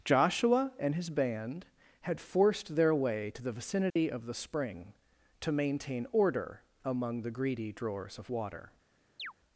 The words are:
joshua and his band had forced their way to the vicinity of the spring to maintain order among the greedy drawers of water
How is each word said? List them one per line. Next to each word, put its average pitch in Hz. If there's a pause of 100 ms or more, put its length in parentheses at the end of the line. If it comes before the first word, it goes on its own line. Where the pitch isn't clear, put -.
joshua 233
and 143
his 170
band 127 (340)
had 127
forced 196
their 160
way 110
to 117
the 123
vicinity 170
of 117
the 120
spring 104 (460)
to 160
maintain 143
order 160 (220)
among 123
the 117
greedy 117
drawers 101
of 110
water 107 (840)